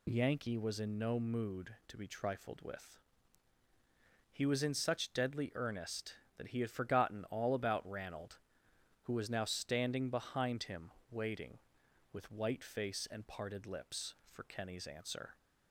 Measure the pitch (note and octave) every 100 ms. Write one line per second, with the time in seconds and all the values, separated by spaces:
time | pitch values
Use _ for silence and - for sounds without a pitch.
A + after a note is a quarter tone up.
0 | - A#2 B2+ D3 A#2+ A#2 A2 G#2 G#2+ G#2
1 | A2+ A#2+ A#2 A#2 G#2+ F#2 F2 - - A2+
2 | G2 - G2+ F#2+ - - - - - -
3 | _ _ _ _ _ _ _ _ _ _
4 | - - _ - C#3+ C#3 D3 C#3 - E3
5 | - - C3 D3 C#3+ - A#2+ G2+ E2 -
6 | - - - - F#2 B2 A#2 - A#2+ B2+
7 | A#2+ G2+ F#2 A2 A#2+ C3 A#2+ G#2+ F#2 G2
8 | F#2+ D#2+ E2+ - _ _ _ _ _ _
9 | - A#2 G#2+ A#2 G#2+ - - A#2+ B2 C3
10 | C3 A#2+ - C#3 B2+ A#2 - F2+ E2 -
11 | _ A#2 A2 G#2 B1+ - _ _ _ _
12 | _ G2+ - G#2 A2 B2+ - - G#2 F#2+
13 | - A2 G#2+ - G#2 G2+ G2 F2 - -
14 | - - - - - - F#2 F2+ - D2
15 | - - - - _ _ _